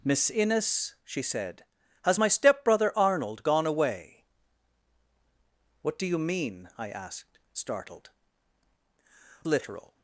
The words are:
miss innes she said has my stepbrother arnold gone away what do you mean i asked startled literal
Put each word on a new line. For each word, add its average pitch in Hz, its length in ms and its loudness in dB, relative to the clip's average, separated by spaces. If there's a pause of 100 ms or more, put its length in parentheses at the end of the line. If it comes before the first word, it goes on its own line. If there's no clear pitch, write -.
miss - 260 0
innes 220 720 0
she - 180 -6
said 98 420 -6 (400)
has 185 160 4
my 214 120 2
stepbrother 220 680 4
arnold 175 460 0
gone 156 240 2
away 131 580 -2 (1600)
what 151 180 -4
do 190 80 -2
you 175 120 0
mean 156 580 -4
i 110 120 -8
asked 98 500 -12 (140)
startled - 580 -10 (1400)
literal 123 580 -4